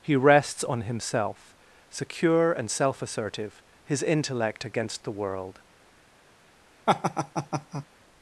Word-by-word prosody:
He 150 - +2
rests 145 +2 +7
on 115 - -2
himself, 115 -2 -4 0.4
secure 165 0 +3
and 110 -10 -3
self 135 -3 +1
assertive, 105 -3 -6 0.2
his 145 - -1
intellect 135 -6 0
against 115 0 -4
the 125 - -6
world. 95 -3 -7
125 Hz, 95 wpm, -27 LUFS, 105-145 Hz, 0.4 s, rests